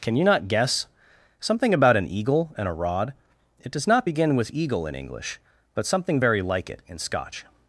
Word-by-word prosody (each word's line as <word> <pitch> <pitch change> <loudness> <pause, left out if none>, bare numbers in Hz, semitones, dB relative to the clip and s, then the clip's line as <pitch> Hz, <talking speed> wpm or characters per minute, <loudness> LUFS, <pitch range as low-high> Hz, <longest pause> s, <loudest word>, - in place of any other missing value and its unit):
Can 115 - -2
you 150 - +3
not 200 +1 +4
guess? - - +2 0.5
Something 225 0 +1
about 130 -7 +7
an 95 -5 +1
eagle 140 - -1
and 105 -3 -3
a 90 - -3
rod 90 - -3 0.5
it 125 - -12
does 150 -2 -4
not 235 -2 +4
begin 160 -5 +2
with 115 -2 -1
eagle 140 - -2
in 75 -3 -7
English, 65 0 -9 0.3
but - - -3
something 180 -7 0
very 115 -6 +3
like 90 -1 -3
it - - -13
in - - -16
Scotch." - - -6
130 Hz, 205 wpm, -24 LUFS, -, 0.5 s, about